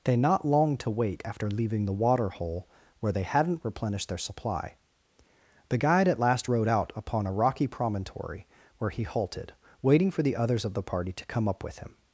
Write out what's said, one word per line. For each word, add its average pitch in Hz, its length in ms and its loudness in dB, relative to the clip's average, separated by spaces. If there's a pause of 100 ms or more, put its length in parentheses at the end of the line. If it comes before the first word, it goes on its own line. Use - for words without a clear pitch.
They 127 120 4
not 147 300 2
long 147 320 4
to - 120 -4
wait 107 360 -2
after 107 240 -4
leaving 107 360 0
the 98 80 0
water 117 360 2
hole 85 380 -6 (320)
where 107 120 0
they 95 120 0
hadn't 160 400 0
replenished 104 460 -4
their 87 80 -4
supply. - 580 -6 (960)
The 127 80 0
guide 170 320 4
at 170 120 2
last 120 300 2
rode 113 220 2
out 107 260 2
upon 107 320 -2
a 95 60 -2
rocky 123 360 2
promontory, 104 800 -6 (320)
where 107 120 0
he 117 120 -6
halted, - 500 -4 (280)
waiting 156 300 6
for 160 120 -2
the 135 140 2
others 117 280 0
of 101 80 -4
the 98 100 -2
party 90 300 -4
to - 120 -12
come 110 240 0
up - 140 -2
with - 160 -10
him. - 160 -14 (180)